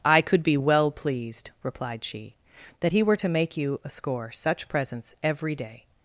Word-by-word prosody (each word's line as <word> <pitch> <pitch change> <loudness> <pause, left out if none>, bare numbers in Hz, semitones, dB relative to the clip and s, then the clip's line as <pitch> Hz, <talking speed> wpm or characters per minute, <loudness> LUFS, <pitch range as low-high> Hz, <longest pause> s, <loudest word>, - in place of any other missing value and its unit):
I 155 +1 +8
could 185 +2 +3
be 155 -3 +3
well 150 +1 +4
pleased, 120 -6 -5
replied 120 -3 -7
she, 110 0 -6 0.5
that 170 +1 +1
he 210 +2 +5
were 215 -1 +5
to 205 -2 0
make 165 -1 0
you 140 -2 -2
a 145 - -10
score 125 -5 -3
such 160 +5 -1
presents 125 -6 -3
every 155 0 -1
day. 110 -3 -11
145 Hz, 190 wpm, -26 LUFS, 120-160 Hz, 0.5 s, I